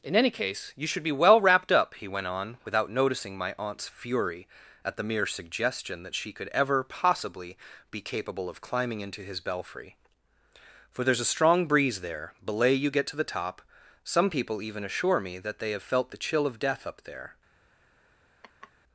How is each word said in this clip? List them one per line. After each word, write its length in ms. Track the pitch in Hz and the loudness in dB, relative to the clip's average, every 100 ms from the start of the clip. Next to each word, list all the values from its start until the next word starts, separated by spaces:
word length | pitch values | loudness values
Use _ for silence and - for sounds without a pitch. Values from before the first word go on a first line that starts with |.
In 120 | - | 2
any 160 | 190 254 | 4 4
case 420 | - 98 101 - - | 0 -4 -4 -12 -8
you 100 | 151 | -6
should 180 | 185 | -4
be 80 | 156 | -2
well 300 | 139 170 220 | 4 8 8
wrapped 300 | 196 185 - | 8 4 6
up," 220 | 160 - - | 4 4 -4
he 120 | 101 | -6
went 180 | 98 92 | -4 -4
on, 300 | 92 101 123 | -4 -6 -10
without 260 | - 110 90 | 0 0 2
noticing 460 | 117 135 127 101 95 | 2 2 0 -8 -6
my 180 | 92 - | -6 -4
aunt's 320 | 104 104 - | -8 -8 -12
fury 580 | - 120 123 95 85 - - - - 98 | -12 -4 0 0 -4 -14 -20 -20 -10 -8
at 100 | - | -6
the 80 | |
mere 220 | 107 110 101 | -2 0 -2
suggestion 800 | - 85 - 117 - - 87 | -4 -10 -2 -2 -2 -10 -10
that 100 | 90 | -8
she 180 | - 107 | -8 -8
could 160 | - 98 | -8 -4
ever, 360 | 123 139 139 | 0 2 0
possibly, 760 | - - 180 175 101 92 87 - - - _ | -2 0 2 2 -4 -8 -12 -14 -20 -20 _
be 80 | 104 | -12
capable 480 | - 117 104 95 90 | -6 -6 -4 -6 -6
of 140 | 82 | -8
climbing 400 | - 123 123 110 | -4 -2 -2 -4
into 200 | 101 98 | -8 -10
his 200 | 95 92 | -10 -8
belfry, 560 | - 90 - - - _ _ _ _ _ _ _ - - _ | -4 -6 -6 -14 -16 _ _ _ _ _ _ _ -20 -20 _
"for 140 | - | 0
there's 160 | 123 120 | 2 4
a 140 | 117 | 0
strong 320 | - 160 175 165 | 4 6 6 4
breeze 340 | 147 139 98 | 2 2 -2
there, 340 | 87 78 80 _ | -6 -8 -10 _
belay 320 | 92 107 123 | -6 2 4
you 160 | 135 143 | 4 2
get 180 | 139 139 | 0 -2
to 100 | 147 | -6
the 100 | 156 | -4
top. 320 | 92 87 - _ - - _ | -2 -4 -8 _ -20 -20 _
Some 280 | - 170 190 | 0 2 2
people 320 | 165 117 107 | 0 -2 -4
even 240 | 110 104 101 | -6 -6 -6
assure 340 | - 180 165 | -2 2 2
me 180 | 92 92 | 0 -6
that 200 | 104 104 | -8 -6
they 140 | 110 | -4
have 100 | 104 | -4
felt 300 | - 127 127 | 0 0 0
the 120 | - | -6
chill 220 | - 156 143 | -2 0 0
of 140 | 113 | -2
death 260 | 135 131 - | -4 -2 -8
up 160 | - | -12
there. 340 | - 67 67 - _ _ _ _ _ _ _ _ _ _ - _ - _ _ | -14 -14 -14 -18 _ _ _ _ _ _ _ _ _ _ -20 _ -20 _ _